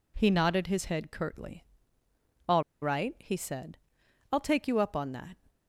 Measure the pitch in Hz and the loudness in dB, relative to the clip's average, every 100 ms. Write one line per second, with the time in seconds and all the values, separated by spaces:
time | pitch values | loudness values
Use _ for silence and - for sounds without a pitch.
0 | _ - 214 180 165 185 175 196 - 160 | _ 2 4 6 4 2 0 -4 -2 -4
1 | 160 - 156 - - 170 _ _ _ _ | -4 -6 -6 -6 -14 -14 _ _ _ _
2 | _ _ _ _ - 170 - _ 147 143 | _ _ _ _ 2 2 2 _ -2 0
3 | 220 - - 190 - 135 156 - _ _ | -2 -6 -6 -4 -4 -8 -10 -18 _ _
4 | _ _ _ 285 - 294 - 233 202 147 | _ _ _ -2 2 0 2 0 0 -2
5 | 139 127 160 185 _ _ | -6 -8 -12 -18 _ _